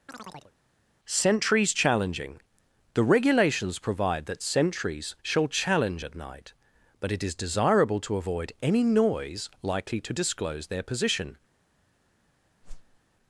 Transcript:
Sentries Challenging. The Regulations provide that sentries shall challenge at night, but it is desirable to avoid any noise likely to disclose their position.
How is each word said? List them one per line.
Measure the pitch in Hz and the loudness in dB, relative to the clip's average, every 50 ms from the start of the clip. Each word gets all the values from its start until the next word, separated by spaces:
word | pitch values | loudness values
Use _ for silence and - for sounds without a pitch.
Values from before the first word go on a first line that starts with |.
| _ - 254 240 220 185 - - - - _ _ _ _ _ _ _ _ _ _ _ | _ -16 -16 -14 -14 -16 -16 -18 -20 -20 _ _ _ _ _ _ _ _ _ _ _
Sentries | - - - - 185 214 214 - - 214 220 214 - - | -4 -2 2 4 4 4 4 4 2 4 4 4 2 0
Challenging. | - - 143 123 110 98 92 85 - 71 67 69 71 _ _ _ _ _ _ _ _ _ _ _ | 2 2 4 4 4 2 0 -4 -6 -8 -10 -12 -18 _ _ _ _ _ _ _ _ _ _ _
The | 123 | 2
Regulations | 117 117 190 247 233 285 277 247 208 156 - - 107 92 87 - | 4 6 6 6 6 4 4 6 4 4 2 0 -4 -4 -6 -4
provide | - 117 101 87 101 92 85 78 76 | -4 -4 0 0 0 0 0 -2 -4
that | 87 95 - | -8 -8 -8
sentries | - - - 139 147 180 175 - - 95 78 76 73 - - _ | -6 0 2 2 2 2 0 -2 -4 -4 -6 -6 -8 -12 -12 _
shall | - - - 156 156 139 | -8 -2 0 0 0 2
challenge | - - - 185 190 175 123 98 87 82 | -2 -4 0 2 2 2 2 0 -2 -4
at | 76 73 - | -8 -10 -10
night, | 85 76 65 65 71 - - _ _ _ _ _ _ _ _ _ _ | -12 -12 -12 -14 -16 -20 -20 _ _ _ _ _ _ _ _ _ _
but | - 95 | -4 -4
it | 104 95 101 | -2 -2 -2
is | 92 82 | -4 -4
desirable | - 95 87 82 104 107 160 220 208 165 - 104 104 | -4 -6 -2 0 2 4 4 6 4 4 2 0 -4
to | - - 107 | -2 -2 -4
avoid | 95 87 92 87 85 82 - - _ | -2 -2 -2 -4 -4 -4 -6 -8 _
any | - 143 202 240 240 | 0 2 2 4 4
noise | 233 220 214 226 220 127 73 69 69 85 107 - - - _ | 4 4 4 4 4 2 -2 -4 -6 -8 -10 -10 -12 -12 _
likely | - 98 92 95 - - - 107 | -2 -2 -2 -2 -2 -4 -6 -6
to | - - | -4 -6
disclose | 123 139 180 - - - 104 82 76 76 78 | -4 -4 -2 -4 -2 -4 -4 -4 -4 -6 -8
their | - 92 92 | -6 -6 -6
position. | - - 123 123 190 233 - - 85 69 65 _ _ _ _ _ _ _ _ _ _ _ _ _ _ _ _ _ _ _ _ _ _ _ _ _ - - - - - _ _ _ _ _ _ _ _ | -6 -6 -4 -2 0 -2 -2 -2 -4 -10 -12 _ _ _ _ _ _ _ _ _ _ _ _ _ _ _ _ _ _ _ _ _ _ _ _ _ -12 -12 -12 -12 -12 _ _ _ _ _ _ _ _